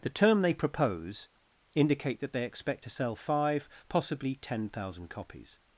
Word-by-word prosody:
The - - -3
term 210 0 +6
they 175 -2 +5
propose 105 - -1 0.5
indicate 145 -3 +3
that 140 -1 -6
they 125 -2 0
expect 130 +3 -5
to 125 - -10
sell 120 -4 -2
five, 150 +2 0 0.2
possibly 145 -6 0
ten 115 -5 -5
thousand 95 -5 -9
copies. - - -13
140 Hz, 155 wpm, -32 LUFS, 115-150 Hz, 0.5 s, term